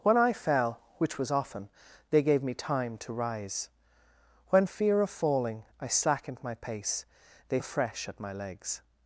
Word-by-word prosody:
When 215 Hz, +3 st, +7 dB
I 240 Hz, 0 st, +6 dB
fell, 125 Hz, -, +1 dB, 0.2 s
which 160 Hz, -4 st, -1 dB
was 135 Hz, +1 st, -2 dB
often, 105 Hz, -8 st, -2 dB, 0.4 s
they 155 Hz, -1 st, +7 dB
gave 145 Hz, -2 st, +4 dB
me 130 Hz, -2 st, -3 dB
time 125 Hz, -5 st, -2 dB
to 120 Hz, -, -8 dB
rise; 110 Hz, -, -3 dB, 0.8 s
when 190 Hz, +1 st, +7 dB
fear 205 Hz, +2 st, +3 dB
of 200 Hz, -, +1 dB
falling 125 Hz, -, 0 dB, 0.2 s
I 130 Hz, -, -6 dB
slackened 140 Hz, -1 st, +2 dB
my 120 Hz, -3 st, -5 dB
pace, 110 Hz, -3 st, -3 dB, 0.4 s
they -, -, +1 dB
afresh -, -, -2 dB
at -, -, -12 dB
my 100 Hz, -1 st, -7 dB
legs. 95 Hz, -2 st, -6 dB
130 Hz, 165 wpm, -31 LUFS, 115-155 Hz, 0.8 s, When